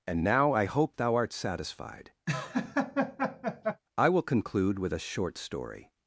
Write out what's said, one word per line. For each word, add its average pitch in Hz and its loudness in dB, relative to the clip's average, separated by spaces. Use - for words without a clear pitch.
And 82 0
now 135 4
I 110 4
hope 143 0
thou 120 2
art 120 2
satisfied. - -6
I 139 6
will 180 4
conclude 101 2
with 90 0
a 85 -2
short - -4
story. 55 -10